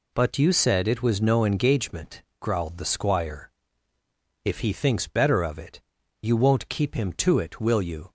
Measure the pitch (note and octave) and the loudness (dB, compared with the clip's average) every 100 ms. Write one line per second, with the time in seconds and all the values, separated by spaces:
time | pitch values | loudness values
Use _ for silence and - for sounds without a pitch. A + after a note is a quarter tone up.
0 | _ - B2 - D#3 F3+ C3 F#2+ G2 A#2+ | _ -2 0 2 2 2 2 2 2 0
1 | A#2+ G2 G#2+ A#2 G#2+ G2 B2 C#3 - E2+ | 0 2 2 4 2 2 2 2 -2 -10
2 | E2+ - _ _ - F2+ D#2+ E2+ - - | -12 -18 _ _ -4 -4 -4 -6 -6 -2
3 | G2+ F#2 D#2+ D2+ - _ _ _ _ _ | 0 0 -2 -8 -16 _ _ _ _ _
4 | _ _ _ _ G#2 - A2 - C#3+ G#2+ | _ _ _ _ -4 -2 -4 0 0 0
5 | - A2+ C#3+ G#2+ E2 D#2+ D#2+ - _ _ | -2 0 2 2 -2 -6 -14 -20 _ _
6 | _ _ A2 A#2 C3+ C3+ - - D3 - | _ _ 0 4 4 2 -2 -4 -2 -2
7 | G2+ - F#3 C3+ E2 - G#2+ A2+ F2 D#2+ | -4 -2 0 2 0 -4 0 0 0 -8
8 | F#2+ | -10